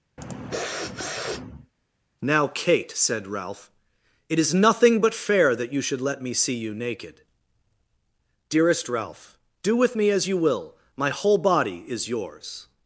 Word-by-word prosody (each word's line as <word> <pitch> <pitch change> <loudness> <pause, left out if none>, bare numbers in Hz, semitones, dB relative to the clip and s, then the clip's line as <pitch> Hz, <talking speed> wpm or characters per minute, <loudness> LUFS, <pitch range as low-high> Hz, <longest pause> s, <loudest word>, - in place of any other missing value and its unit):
"Now, 145 +3 +3
Kate," - - 0
said 100 -3 +1
Ralph, 100 -1 -9 0.6
"it 160 +1 -1
is 155 0 +3
nothing 225 +4 +6
but 225 +1 +3
fair 205 - +3
that 120 +1 -6
you 140 - -2
should 135 0 -3
let 140 0 -3
me 125 -1 -6
see 120 +3 +2
you 110 -2 -7
naked." 120 -1 -8 1.3
"Dearest 160 -2 +2
Ralph, 115 -4 -7 0.3
do 215 +5 +2
with 245 -2 +2
me 210 -1 +2
as 190 -3 +1
you 190 -1 0
will; 480 - -1 0.2
my - - -1
whole 205 0 +2
body 175 - +1
is - - -5
yours." - - -8
155 Hz, 140 wpm, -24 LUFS, -, 1.3 s, nothing